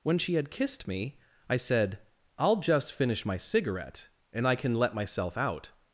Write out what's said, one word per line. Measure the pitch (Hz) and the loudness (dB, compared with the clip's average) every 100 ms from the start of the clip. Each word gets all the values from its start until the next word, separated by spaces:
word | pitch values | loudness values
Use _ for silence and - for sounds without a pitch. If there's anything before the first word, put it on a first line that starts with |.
When | 151 170 | 2 2
she | - | 2
had | 165 143 | 0 -2
kissed | - 269 - - | -2 -2 -2 -4
me | 95 117 - _ _ - | -4 -4 -10 _ _ -2
I | 123 | -2
said: | - 120 101 101 - _ _ - | 2 2 2 -2 -16 _ _ 0
"I'll | 160 214 | 2 2
just | 165 151 - | 4 2 0
finish | - 127 107 104 | -2 0 0 -2
my | 95 | -4
cigarette, | - 220 151 92 69 - - _ _ | 0 0 0 -4 -6 -12 -16 _ _
and | 113 127 | -2 0
I | 123 | 0
can | 127 117 | 0 2
let | 120 | 2
myself | 110 104 - 90 113 | 0 -4 -2 -2 -2
out." | 131 78 - _ _ | -4 -4 -12 _ _